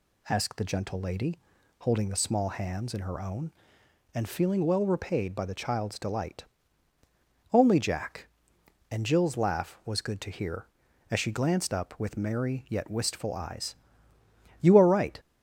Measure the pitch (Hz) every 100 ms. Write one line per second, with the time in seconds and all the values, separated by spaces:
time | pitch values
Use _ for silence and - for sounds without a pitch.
0 | _ _ - 104 - - 101 95 95 92
1 | 95 92 139 170 _ _ _ _ - 110
2 | 101 95 - 110 98 - 95 92 120 104
3 | 92 87 95 104 160 _ _ _ _ _
4 | _ - 110 - 180 196 160 185 202 180
5 | - 160 95 95 95 95 - 120 107 -
6 | 104 107 82 - - _ _ _ _ _
7 | _ _ _ _ _ 233 254 170 110 80
8 | - - - _ _ _ _ _ _ 113
9 | 110 165 175 117 107 82 92 - - 104
10 | - 101 - - 92 92 - _ _ _
11 | _ 113 117 110 139 180 - 95 90 -
12 | 107 - 104 117 127 131 - 107 - 110
13 | 120 - 110 92 85 - - - _ _
14 | _ _ _ _ - - 165 208 180 196
15 | 98 - _ _